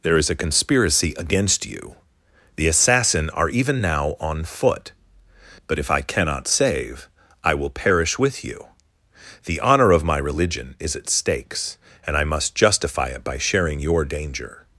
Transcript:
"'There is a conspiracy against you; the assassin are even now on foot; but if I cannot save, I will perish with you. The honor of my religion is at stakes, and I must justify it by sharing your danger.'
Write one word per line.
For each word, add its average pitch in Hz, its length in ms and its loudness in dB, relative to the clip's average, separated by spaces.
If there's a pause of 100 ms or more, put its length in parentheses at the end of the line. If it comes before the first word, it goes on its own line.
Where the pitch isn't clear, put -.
"'There 82 140 4
is 80 120 2
a 82 60 0
conspiracy 87 800 2
against 95 480 0
you; - 300 -14 (600)
the 78 120 0
assassin 85 640 2
are 82 180 0
even 131 320 0
now 76 380 0
on 80 240 -4
foot; - 480 -2 (760)
but 78 100 -2
if 71 140 -4
I 73 100 2
cannot 73 460 -2
save, 67 600 -2 (360)
I 78 100 2
will 71 160 -2
perish 85 480 2
with 135 260 0
you. - 240 -12 (760)
The 85 140 -4
honor 127 320 6
of 82 120 6
my 80 140 2
religion 71 600 -2
is - 160 -4
at - 140 -10
stakes, - 680 -2 (280)
and 73 120 0
I 76 60 2
must 76 320 -2
justify 73 520 2
it 64 160 -10
by 69 140 -6
sharing 76 440 0
your 80 240 2
danger.' 69 600 -8 (120)